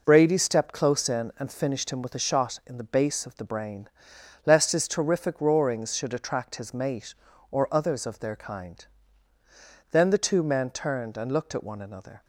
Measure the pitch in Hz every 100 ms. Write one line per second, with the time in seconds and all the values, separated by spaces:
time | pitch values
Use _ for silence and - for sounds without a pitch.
0 | - 151 165 180 - 165 - - 147 143
1 | - 117 113 - 135 - 147 135 - 131
2 | 123 127 - 143 123 - - 123 113 135
3 | 147 - 127 - 107 110 107 101 104 _
4 | - - - - - 156 - 165 - -
5 | 147 175 180 - 151 156 135 113 110 -
6 | 131 120 - 135 - - 117 123 135 120
7 | - - _ _ _ 135 139 156 160 131
8 | 117 - 110 107 - 101 90 82 - _
9 | _ _ _ _ _ - - - _ 160
10 | 180 208 - 190 156 135 127 - 151 135
11 | 113 107 120 147 - - 101 104 101 95
12 | - 98